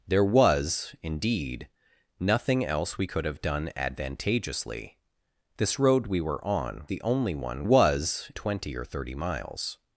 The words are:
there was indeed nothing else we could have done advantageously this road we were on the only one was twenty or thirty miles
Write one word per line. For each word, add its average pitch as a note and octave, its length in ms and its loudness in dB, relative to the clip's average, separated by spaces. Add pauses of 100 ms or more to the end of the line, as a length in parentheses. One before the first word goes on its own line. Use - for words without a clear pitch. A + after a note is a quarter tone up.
there G2 180 4
was G2 760 4
indeed D#2 680 -2 (500)
nothing A#2+ 460 2
else D2+ 320 -2
we G2 100 0
could D#2+ 200 -4
have D2+ 160 -4
done D2+ 340 -2
advantageously C2+ 1200 -4 (600)
this - 220 0
road C3 280 4
we F#2 140 0
were D#2 240 -2
on D2 420 -2
the - 160 -6
only A#2+ 320 0
one C2 320 -4
was F2 720 2
twenty F#2 440 -6
or B1 80 -6
thirty C2 300 -8
miles C#2 640 -6 (180)